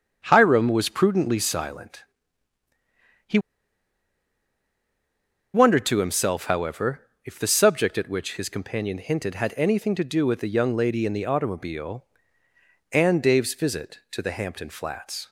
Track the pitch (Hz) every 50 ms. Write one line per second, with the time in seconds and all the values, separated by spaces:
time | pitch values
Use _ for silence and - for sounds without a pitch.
0 | _ _ _ _ - - 180 220 226 180 131 113 113 120 113 113 104 - - -
1 | 190 202 190 190 151 117 120 107 - - - 87 76 71 71 - - - - -
2 | - _ _ _ _ _ _ _ _ _ _ _ _ _ _ _ _ _ _ _
3 | _ _ _ _ _ _ - 208 - _ _ _ _ _ _ _ _ _ _ _
4 | _ _ _ _ _ _ _ _ _ _ _ _ _ _ _ _ _ _ _ _
5 | _ _ _ _ _ _ _ _ _ _ - 220 254 247 180 131 - - 123 104
6 | 95 87 - - - 98 90 87 - - 92 87 85 80 80 - 104 120 139 -
7 | _ _ _ _ _ - - - - 110 - - 202 214 165 - 113 98 - 110
8 | 95 - 98 92 - - - - 95 - - 104 95 - - 113 104 101 92 95
9 | - - 156 160 - 101 90 95 117 107 - - 151 190 220 202 - 214 202 180
10 | 165 127 135 160 151 127 117 113 - 107 101 113 120 127 117 117 117 120 113 117
11 | 113 104 104 104 98 117 139 147 147 113 95 85 - 85 80 76 76 82 104 127
12 | _ _ _ _ _ _ _ _ _ _ _ _ _ _ _ _ _ _ - 151
13 | 165 180 180 160 123 135 131 131 120 - - - 160 147 - 80 76 _ - -
14 | _ _ - - 76 90 95 98 104 92 82 - 85 73 - - 80 80 73 -
15 | - - - - - _